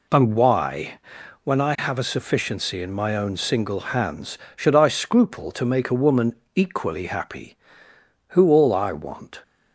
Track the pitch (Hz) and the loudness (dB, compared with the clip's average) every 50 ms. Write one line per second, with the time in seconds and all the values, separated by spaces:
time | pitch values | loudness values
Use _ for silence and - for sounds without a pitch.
0 | _ _ - 143 131 110 107 113 123 127 113 90 73 67 69 71 76 - - _ | _ _ 2 4 4 4 2 4 4 4 4 2 0 -4 -6 -8 -10 -12 -14 _
1 | _ - - - - - - _ _ 143 135 135 139 151 147 - - - 131 127 | _ -20 -20 -20 -20 -20 -20 _ _ -2 0 0 0 0 -2 -4 -4 -4 -4 -4
2 | 123 - - 127 - - 139 135 - - 113 92 - - - 92 90 92 98 101 | -6 -4 -6 -6 -2 -2 -2 -2 -2 -4 -6 -6 -6 -8 -6 -6 -8 -6 -6 -4
3 | 104 107 107 104 104 101 95 90 - - 135 117 107 104 101 95 - - - 127 | -4 -2 -2 -2 -4 -4 -4 -6 -4 -2 -2 -2 -2 -2 -6 -6 -6 -4 -2 -2
4 | 107 82 73 80 101 - - - - - - - - 160 139 147 156 139 - - | -2 -2 -4 -10 -14 -14 -16 -18 -20 -20 -16 0 0 4 6 6 4 4 2 -4
5 | - - - 240 233 - - - 165 151 - - 131 120 127 131 123 - 127 123 | -4 2 4 4 4 2 -2 -10 -10 -10 -6 -4 -2 0 0 0 0 0 0 2
6 | 139 151 135 123 117 117 113 _ _ _ _ - 190 180 - - - 90 82 - | 2 4 4 4 2 0 -2 _ _ _ _ -2 -2 -2 -4 -6 -4 -4 -6 -6
7 | 90 - 104 92 82 _ - 65 57 - _ _ _ _ - - - _ _ _ | -8 -6 -6 -8 -8 _ -12 -16 -16 -18 _ _ _ _ -20 -20 -20 _ _ _
8 | _ _ _ _ _ _ - 175 190 170 151 156 147 123 98 92 101 98 80 76 | _ _ _ _ _ _ 2 4 6 6 6 6 6 4 2 0 -2 -4 -6 -8
9 | 80 69 73 - - - - - _ _ _ _ _ _ | -10 -12 -12 -14 -16 -20 -20 -20 _ _ _ _ _ _